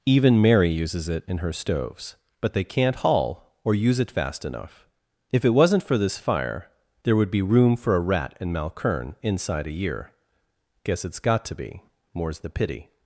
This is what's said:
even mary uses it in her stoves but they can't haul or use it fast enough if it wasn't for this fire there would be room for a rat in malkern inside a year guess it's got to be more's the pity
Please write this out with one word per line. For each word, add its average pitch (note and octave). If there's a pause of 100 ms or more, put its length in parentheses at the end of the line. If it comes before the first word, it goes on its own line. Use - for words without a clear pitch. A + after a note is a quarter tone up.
even C3
mary G#2+
uses D#2+
it E2
in F#2
her E2
stoves - (240)
but A2+
they G2
can't B2+
haul E2
or A2
use A#2+
it B2
fast C#2+
enough A#1+ (440)
if B2+
it A#2+
wasn't F3
for C3
this G2+
fire C2+ (360)
there A#2
would G#2+
be G2+
room A#2+
for A#2
a F2
rat F2
in F2
malkern D#2
inside F2+
a D2+
year D#2 (720)
guess F#2
it's F2+
got A2+
to -
be D2+ (320)
more's D#2+
the E2
pity D2 (140)